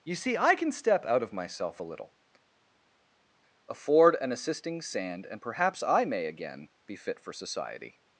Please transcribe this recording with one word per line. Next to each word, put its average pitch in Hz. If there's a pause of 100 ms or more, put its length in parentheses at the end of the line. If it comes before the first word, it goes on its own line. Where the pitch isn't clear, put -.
You 175
see 233
I 285
can 330
step -
out 123
of 113
myself 87
a 87
little. - (1500)
Afford 156
an 127
assisting 165
sand, 92
and 107
perhaps 175
I 196
may 101
again 78 (180)
be 101
fit -
for 87
society. 60 (180)